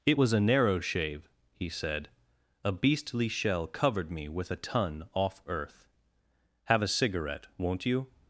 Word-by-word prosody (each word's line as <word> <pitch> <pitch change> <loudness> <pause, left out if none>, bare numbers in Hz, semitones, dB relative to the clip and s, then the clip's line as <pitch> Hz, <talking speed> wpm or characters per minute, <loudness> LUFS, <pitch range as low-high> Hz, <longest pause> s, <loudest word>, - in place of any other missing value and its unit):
"It 150 0 +6
was 130 -5 +5
a 110 - +5
narrow 115 -4 +5
shave," 75 -4 -3 0.2
he - - -6
said. - - -4 0.5
"A 100 - +1
beastly 130 +3 +2
shell 95 -7 0
covered 95 - 0
me 75 -3 -7
with 90 +3 -6
a - - -1
ton 80 +4 -3
off 95 0 -1
earth... 80 -5 -6 0.8
Have 115 -2 +5
a 105 - +1
cigarette, 90 - 0
won't 90 0 -2
you?" 130 +1 +1
95 Hz, 160 wpm, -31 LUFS, 85-120 Hz, 0.8 s, It